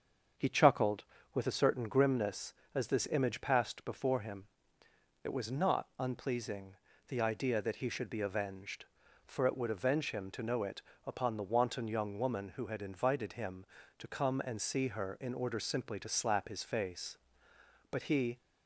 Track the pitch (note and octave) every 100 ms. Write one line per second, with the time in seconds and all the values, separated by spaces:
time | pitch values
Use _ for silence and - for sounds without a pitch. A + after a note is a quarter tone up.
0 | _ _ _ _ C#3 - D3+ - G#2+ G#2
1 | - - - C3+ B2 - C#3 - A2+ A#2+
2 | C#3 B2+ G#2 - - _ _ C#3 A#2 B2+
3 | - D3 B2+ - - C3 A#2 - - -
4 | C3 B2+ G#2+ G2+ G2 _ _ _ - _
5 | _ _ - C3 A2 C3+ F#3 C3 - -
6 | C3 A#2+ - B2 A2+ G2+ F#2+ F#2+ _ _
7 | - B2 A2+ G#2+ C3+ A2+ G#2+ - B2 -
8 | A2 G#2+ G2+ G2+ G2+ F#2+ G2 - - _
9 | - - - - B2+ C3 A#2 G2 B2+ D3+
10 | - G#2+ F#2+ - A2+ B2 G2+ - - -
11 | - - B2 G#2+ F#2+ A#2 A#2+ - A2+ A2
12 | G#2 G2+ B2+ G#2+ G2 A2 G#2 G#2+ G2+ F#2+
13 | B2+ C#3 G#2 - G2+ F#2 F#2 - - _
14 | - - C#3 C3 C3 A2 - C#3 C3 G2+
15 | F#2+ - B2+ B2 B2 A2 - B2+ - G2+
16 | - - A#2+ G#2 - G2+ - A#2 F#2+ F2+
17 | - - _ _ _ - - _ _ C#3
18 | - D3 A#2+ A#2+ _ _